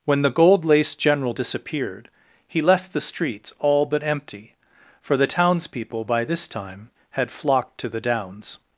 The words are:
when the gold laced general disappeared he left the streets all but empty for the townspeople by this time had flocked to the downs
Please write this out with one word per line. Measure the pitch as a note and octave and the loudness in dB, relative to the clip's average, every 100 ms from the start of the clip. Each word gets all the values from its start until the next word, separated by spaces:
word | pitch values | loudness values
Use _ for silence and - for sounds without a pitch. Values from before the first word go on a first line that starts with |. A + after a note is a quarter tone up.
when | - C#3+ | 0 2
the | C#3+ | 2
gold | C3+ E3+ G3 | 4 6 6
laced | D#3+ D3+ D3+ - | 4 4 2 0
general | D3 D3 B2+ | 0 2 -2
disappeared | A#2 B2 B2 - D3+ A#2 F#2+ - _ _ _ _ | -2 -4 -6 -6 -6 -6 -8 -18 _ _ _ _
he | E3 | 0
left | D3+ F#3 - | 4 2 0
the | D3 | -4
streets | - - D#3 G#2 - - | -4 -4 -6 -6 -12 -2
all | D3 C#3+ | 2 2
but | C#3+ D3 | 2 -2
empty | D3+ D3 - G2+ G#2+ _ _ _ _ _ | -2 -4 -6 -16 -18 _ _ _ _ _
for | - C#3 | -2 2
the | C3+ | 2
townspeople | - F3 F3+ - B2 A2 A2+ | 2 2 2 -2 -10 -8 -6
by | A2 A#2 | -2 -2
this | A#2 E3 - | 0 -2 -4
time | A2 F#2+ G2 A2+ _ _ | -6 -10 -14 -20 _ _
had | - B2 | -4 -4
flocked | - D3 C3+ - - | -2 2 2 0 -10
to | A#2 | -6
the | A2+ | -4
downs | A#2+ A#2 F#2+ G2+ - - _ | -2 -2 -4 -12 -14 -14 _